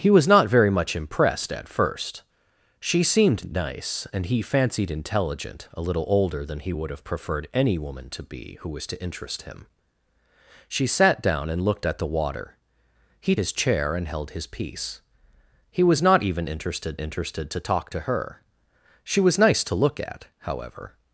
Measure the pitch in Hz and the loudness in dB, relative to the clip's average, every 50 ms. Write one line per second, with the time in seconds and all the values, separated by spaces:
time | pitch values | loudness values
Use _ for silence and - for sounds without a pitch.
0 | - 202 208 180 139 165 202 202 135 98 117 123 110 101 98 90 85 - - 85 | 6 8 8 8 8 8 6 6 6 6 6 6 6 6 4 2 0 0 -4 -6
1 | 78 76 - - 156 - - - - - 73 55 - - - - 101 - - - | -6 -6 0 2 2 2 2 -2 -6 -6 -8 -10 -10 -8 0 0 0 0 0 -6
2 | - - - - _ _ _ _ _ _ _ _ _ _ _ _ - - - 175 | -10 -12 -12 -16 _ _ _ _ _ _ _ _ _ _ _ _ -6 -2 0 2
3 | 175 - - 220 214 185 117 - - 87 85 92 82 69 62 - - - - - | 2 2 4 4 4 4 4 2 -2 -4 -4 -2 -2 -2 -6 -8 -8 -8 -8 -8
4 | - - - 95 90 87 123 117 104 - - 139 131 117 - - 101 85 78 78 | -10 -6 -4 -4 -2 0 -2 -2 -2 0 2 2 2 2 0 -2 -2 -2 -2 -6
5 | 76 - - 107 92 76 71 - - 53 - - - - - 82 85 87 87 82 | -6 -2 -2 0 0 0 -4 -6 -8 -12 -12 -14 -18 -14 -10 -6 -4 -2 -2 -2
6 | - - 101 101 98 90 78 71 71 71 76 78 - 95 85 76 80 76 71 - | 0 2 2 2 2 2 -2 -6 -6 -6 -8 -6 -6 -6 -4 -4 -4 -6 -8 -12
7 | _ - 87 80 - - 78 76 76 - - 127 139 127 92 80 73 71 67 67 | _ -6 -6 -6 -4 -4 -4 -4 -6 -4 -2 0 2 2 0 0 -4 -8 -10 -12
8 | 65 67 - - 76 _ - 64 50 50 50 - - 85 76 67 - - - - | -12 -12 -14 -14 -12 _ -12 -12 -12 -14 -14 -10 -10 -8 -8 -8 -8 -10 -10 -8
9 | 92 90 - - - - - - - - - - - _ _ _ _ _ _ _ | -8 -8 -8 -8 -10 -10 -10 -12 -12 -14 -16 -16 -20 _ _ _ _ _ _ _
10 | _ _ _ _ _ _ _ _ _ _ - - _ _ - - 135 120 - - | _ _ _ _ _ _ _ _ _ _ -20 -20 _ _ -2 -2 -2 0 2 4
11 | 190 190 - - - 101 80 73 71 80 80 87 92 104 104 - - 80 78 - | 4 4 4 2 0 0 0 0 -2 -2 -2 0 0 0 -2 0 -2 -4 -2 -2
12 | 85 76 78 80 76 71 69 60 50 50 _ _ _ _ _ _ _ _ _ _ | -4 -2 -2 -2 -2 -2 -4 -8 -12 -12 _ _ _ _ _ _ _ _ _ _
13 | _ _ _ _ - - 190 113 92 - - - - 135 110 78 73 73 80 87 | _ _ _ _ -2 0 0 0 0 -4 -4 -2 0 2 2 2 0 -2 -2 -2
14 | 87 76 76 78 76 73 - 82 - - - - 92 67 62 - - - - - | -4 -4 -4 -6 -6 -6 -8 -10 -10 -10 -8 -8 -8 -8 -8 -10 -10 -12 -12 -16
15 | _ _ _ _ _ _ _ _ _ _ _ _ _ _ _ - 180 175 165 135 | _ _ _ _ _ _ _ _ _ _ _ _ _ _ _ 4 6 6 6 6
16 | 165 185 190 180 - 98 87 85 82 71 78 78 - 90 82 - - 82 73 - | 6 6 6 6 4 0 -2 -2 -4 -4 -6 -4 -4 -6 -6 -4 -6 -6 -6 -4
17 | 78 78 - - 78 - - - 78 76 - 90 - - 98 85 - - - 87 | -6 -4 -4 -4 -6 -4 -6 -8 -8 -6 -6 -8 -2 0 0 0 -2 -4 -8 -6
18 | - - 123 87 - - - _ _ _ _ _ _ _ _ _ _ _ _ _ | -4 -2 -2 -2 -4 -6 -12 _ _ _ _ _ _ _ _ _ _ _ _ _
19 | _ - - 196 190 180 170 190 214 214 143 - - - - 90 123 147 - - | _ -2 2 4 4 4 6 6 6 6 6 2 0 -2 0 2 2 2 2 -2
20 | - - - - - _ _ _ - - 71 62 58 60 _ - - - _ _ | -8 -8 -10 -14 -18 _ _ _ -6 -6 -6 -6 -6 -10 _ -14 -16 -16 _ _
21 | _ _ | _ _